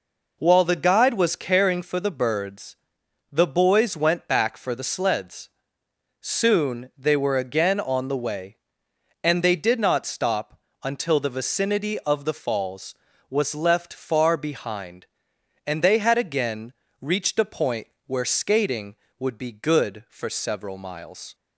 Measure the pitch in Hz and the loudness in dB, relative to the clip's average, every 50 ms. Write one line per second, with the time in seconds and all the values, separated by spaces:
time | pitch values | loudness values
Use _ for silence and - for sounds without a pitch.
0 | _ _ _ _ _ _ _ _ 147 170 180 185 180 160 175 151 135 180 185 214 | _ _ _ _ _ _ _ _ 4 6 6 6 6 4 0 2 2 2 4 6
1 | 247 262 233 196 180 160 - _ - - 185 185 202 190 180 175 170 - - 180 | 4 4 4 2 0 0 0 _ -2 2 2 4 4 2 0 -2 -4 -4 -6 -4
2 | 175 202 160 127 127 117 110 101 101 98 101 98 - - - _ _ _ _ _ | -4 -4 -2 0 0 0 0 -2 -4 -6 -10 -14 -20 -20 -20 _ _ _ _ _
3 | _ _ _ _ _ _ 139 147 180 147 135 170 185 185 196 214 240 214 - 151 | _ _ _ _ _ _ 2 2 2 2 4 2 4 4 4 4 2 0 -2 0
4 | 151 156 175 165 _ - 135 123 113 113 - - - 131 123 117 127 - - - | 2 0 0 0 _ 0 0 2 2 0 -4 -6 -6 -6 -6 -4 -6 -8 -6 -2
5 | 185 196 156 107 95 90 - - - _ _ _ _ _ _ _ _ _ _ _ | 0 0 0 0 -4 -8 -16 -20 -20 _ _ _ _ _ _ _ _ _ _ _
6 | _ _ _ _ - - - - - 233 220 175 151 135 120 120 123 - _ 135 | _ _ _ _ -10 -8 -4 0 4 4 4 4 2 0 -4 -6 -10 -14 _ -2
7 | 131 151 147 143 139 139 135 131 131 127 131 156 165 185 196 202 - 135 131 131 | 0 2 2 2 2 0 0 0 -2 0 0 0 2 2 0 0 -2 -2 -2 -2
8 | 131 131 139 127 117 117 104 98 92 98 _ _ _ _ _ _ _ _ _ _ | -2 -2 -4 -2 -2 -4 -4 -4 -8 -12 _ _ _ _ _ _ _ _ _ _
9 | _ _ _ _ - 170 175 175 170 180 180 156 143 214 247 226 214 185 156 135 | _ _ _ _ 0 0 2 4 2 2 2 2 2 0 2 2 2 2 2 2
10 | - - - - 135 117 110 107 107 _ - _ _ _ _ _ - 135 143 - | 0 -4 -6 -2 -2 0 0 -2 -4 _ -18 _ _ _ _ _ -6 -6 -6 -4
11 | - 170 160 147 131 139 123 131 127 - - - 196 202 208 202 190 208 214 196 | 0 2 2 2 2 0 -4 -4 -6 -4 -2 -2 0 0 0 -2 -2 -4 -6 -4
12 | - 147 147 143 139 147 147 - - 123 113 101 98 92 95 98 - - - _ | 0 0 -2 0 0 -6 -6 -4 -4 -4 -2 -2 -2 -4 -8 -10 -14 -18 -18 _
13 | _ _ _ _ _ _ 131 143 147 - - 151 160 170 170 175 - - - - | _ _ _ _ _ _ -2 -2 -2 -2 -4 -2 2 2 2 2 0 -10 -20 -20
14 | - - 165 156 156 165 170 147 139 151 139 - - 120 107 101 95 90 87 90 | -6 -2 2 2 4 2 2 0 -4 -8 -8 -8 -8 -8 -8 -6 -8 -12 -14 -18
15 | - _ _ _ _ _ _ _ _ _ _ _ _ 147 151 160 156 185 214 220 | -20 _ _ _ _ _ _ _ _ _ _ _ _ -6 -2 2 4 4 4 4
16 | 208 226 233 240 226 165 135 135 123 117 110 107 110 120 _ _ _ _ _ _ | 4 2 2 2 0 -2 -2 -2 -2 -2 -4 -6 -10 -14 _ _ _ _ _ _
17 | 139 143 180 202 185 - - - 214 - - - 160 127 120 113 107 _ _ _ | -4 -2 -2 -2 -2 -2 0 0 -2 -2 -2 -2 -2 0 0 -4 -6 _ _ _
18 | _ - 131 127 123 - - - - - 208 226 220 160 127 110 101 101 107 _ | _ -4 -2 -2 -2 -2 -4 -4 0 0 2 2 2 0 -4 -6 -6 -12 -14 _
19 | _ _ _ _ 127 131 127 110 127 123 110 104 - 151 165 156 120 104 95 104 | _ _ _ _ -6 -6 -4 _ -10 -12 -10 -6 0 2 4 4 2 0 -4 -12
20 | - _ _ - - 113 - - - 120 107 95 104 98 95 95 95 92 90 85 | -20 _ _ -8 -8 -6 -6 -6 -4 -4 -6 -4 -6 -10 -10 -8 -10 -10 -10 -12
21 | 85 80 92 - - - - _ _ _ _ | -12 -14 -16 -16 -18 -18 -20 _ _ _ _